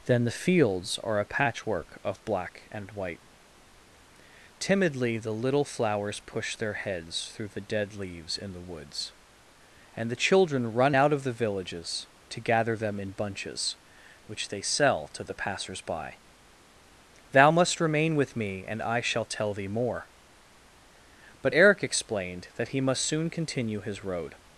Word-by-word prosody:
Then 120 Hz, -1 st, +4 dB
the 120 Hz, -, 0 dB
fields 120 Hz, -, +2 dB
are 110 Hz, -2 st, 0 dB
a 105 Hz, -, 0 dB
patchwork -, -, -2 dB
of -, -, -6 dB
black -, -, -4 dB
and 105 Hz, -3 st, -11 dB
white; 95 Hz, -6 st, -8 dB, 1.4 s
timidly 135 Hz, -12 st, +2 dB
the 110 Hz, 0 st, -5 dB
little 130 Hz, +6 st, +1 dB
flowers 105 Hz, -5 st, -2 dB
push -, -, -5 dB
their -, -, -4 dB
heads 85 Hz, -1 st, -5 dB
through 110 Hz, -3 st, -9 dB
the 105 Hz, -, -10 dB
dead 105 Hz, 0 st, -3 dB
leaves 90 Hz, -4 st, -6 dB
in 100 Hz, -2 st, -9 dB
the 90 Hz, -, -14 dB
woods, 80 Hz, -6 st, -8 dB, 0.8 s
and 115 Hz, 0 st, -4 dB
the 125 Hz, -, -3 dB
children 140 Hz, -, +4 dB
run 130 Hz, +4 st, +5 dB
out 140 Hz, +3 st, +6 dB
of 140 Hz, -2 st, 0 dB
the 130 Hz, -, -1 dB
villages 95 Hz, -7 st, -4 dB, 0.2 s
to 120 Hz, -, -9 dB
gather 115 Hz, 0 st, +2 dB
them 105 Hz, -2 st, -4 dB
in 95 Hz, 0 st, -8 dB
bunches 100 Hz, 0 st, -4 dB, 0.5 s
which -, -, -6 dB
they -, -, -7 dB
sell -, -, +3 dB
to -, -, -8 dB
the -, -, -9 dB
passers -, -, -5 dB
by. -, -, -7 dB, 1.2 s
Thou 140 Hz, +3 st, +11 dB
must 170 Hz, +2 st, +4 dB
remain 160 Hz, 0 st, +3 dB
with 135 Hz, -3 st, 0 dB
me 95 Hz, -4 st, -4 dB
and 110 Hz, +1 st, -5 dB
I 115 Hz, +1 st, 0 dB
shall 115 Hz, -1 st, +1 dB
tell 105 Hz, -2 st, -3 dB
thee 100 Hz, -1 st, -7 dB
more!" 115 Hz, +3 st, -3 dB, 1.3 s
But -, -, +1 dB
Eric -, -, +9 dB
explained 90 Hz, -2 st, -2 dB
that 120 Hz, -1 st, -4 dB
he 135 Hz, -, -1 dB
must 130 Hz, -1 st, +2 dB
soon 160 Hz, +2 st, 0 dB
continue 130 Hz, -11 st, -4 dB
his 100 Hz, 0 st, -9 dB
road 90 Hz, -3 st, -6 dB
110 Hz, 160 wpm, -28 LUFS, 100-130 Hz, 1.4 s, Thou